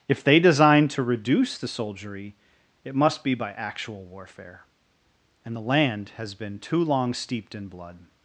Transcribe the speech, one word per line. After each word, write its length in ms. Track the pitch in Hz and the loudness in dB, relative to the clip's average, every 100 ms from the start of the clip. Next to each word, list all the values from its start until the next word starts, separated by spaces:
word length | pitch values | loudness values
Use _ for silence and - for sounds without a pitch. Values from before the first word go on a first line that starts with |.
| - | -2
If 160 | 135 | 0
they 160 | - 156 | 6 8
design 480 | 175 143 151 147 151 | 8 8 8 8 4
to 140 | - | 0
reduce 540 | 123 120 107 175 254 - | -2 -2 0 0 0 -4
the 100 | - | -10
soldiery, 680 | - 107 95 104 98 101 - _ _ _ _ | -6 -8 -8 -12 -12 -14 -18 _ _ _ _
it 100 | 131 | -6
must 280 | 135 156 151 | 2 2 2
be 120 | 139 | -4
by 160 | 123 107 | -2 -4
actual 540 | 101 107 - - 101 | -8 -10 -10 -12 -14
warfare, 560 | 92 95 92 - 90 92 _ _ _ _ _ _ _ _ | -16 -18 -20 -20 -20 -20 _ _ _ _ _ _ _ _
and 120 | 113 | -12
the 60 | 117 | -8
land 520 | 110 143 143 104 101 - | 0 2 2 -2 -10 -10
has 160 | 110 | -12
been 260 | 98 104 101 | -10 -12 -12
too 240 | - 165 | -4 -2
long 300 | 165 135 123 | 0 0 0
steeped 420 | 117 - 120 101 107 | -4 -6 -8 -8 -14
in 120 | 98 | -12
blood. 380 | 90 87 87 85 _ | -14 -16 -16 -20 _